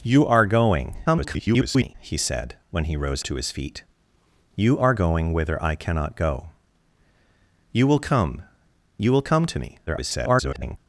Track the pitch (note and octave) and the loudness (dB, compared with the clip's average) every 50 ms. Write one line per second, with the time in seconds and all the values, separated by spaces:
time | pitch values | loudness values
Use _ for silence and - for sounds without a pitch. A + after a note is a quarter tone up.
0 | - A2+ B2 C#3+ D3+ B2+ A#2+ A2+ A2 F#2+ A2 A#2 A#2 A2 F2+ C#2 B1+ - - - | 0 4 4 4 6 6 4 4 4 4 4 2 4 4 2 0 -2 -6 -10 -4
1 | - D#3+ D#3+ E3+ - - - - - G2+ A#2 B2 A#2+ - - C3 A#2+ - - - | 0 0 0 0 -2 -4 -6 -4 0 2 2 2 2 2 0 0 0 0 -6 -18
2 | - - - D2 - - C2+ A#1+ A1+ A#1+ - _ _ _ - E2+ D#2+ D2+ D#2 D2 | -10 -6 -4 -4 -2 -2 -4 -4 -6 -8 -14 _ _ _ -4 -2 -2 -2 -2 -4
3 | C#2+ C#2 C#2 C2 - - D2 C2 C2 - - C#2+ C#2 C2+ _ - _ _ _ _ | -2 -4 -4 -6 -6 -6 -6 -6 -6 -8 -8 -8 -10 -8 _ -16 _ _ _ _
4 | _ _ _ _ _ _ _ _ _ _ _ - G2+ A#2 C#3 C#3+ B2+ B2+ B2+ G2+ | _ _ _ _ _ _ _ _ _ _ _ 2 2 2 4 4 2 2 2 2
5 | F2 E2 E2 E2 D#2+ E2 E2 E2 D#2+ D#2+ D#2 - - D#2+ D#2 - - - E2 D#2+ | 2 2 2 0 0 0 0 0 0 -2 -4 -2 -2 -4 -4 -4 -4 -4 -2 -2
6 | D2 C#2+ - - E2+ D#2 C2+ B1 - - - _ _ _ _ _ _ _ _ _ | -2 -4 -4 -2 -2 -2 -2 -4 -10 -16 -20 _ _ _ _ _ _ _ _ _
7 | _ _ _ _ _ _ _ _ _ _ _ _ _ _ - A2+ B2+ C#3 D3 C#3+ | _ _ _ _ _ _ _ _ _ _ _ _ _ _ 2 2 4 4 4 2
8 | - - C#3+ B2 F#2+ C#2 A#1+ C#2+ - _ _ _ _ _ _ _ _ _ _ - | 2 0 2 2 2 0 -4 -10 -14 _ _ _ _ _ _ _ _ _ _ -2
9 | G2+ A#2 C3 C#3 C#3 - D#3+ D#3+ E3 E3 - - A#1+ - - - _ - D#2+ - | 0 2 2 2 2 2 0 0 0 0 -4 -6 -8 -8 -14 -12 _ -6 -6 -6
10 | - - - - - - B2 B2+ - - C3+ - - - - - _ | -6 -6 -6 -4 0 2 2 2 2 -2 -6 -6 -8 -10 -10 -12 _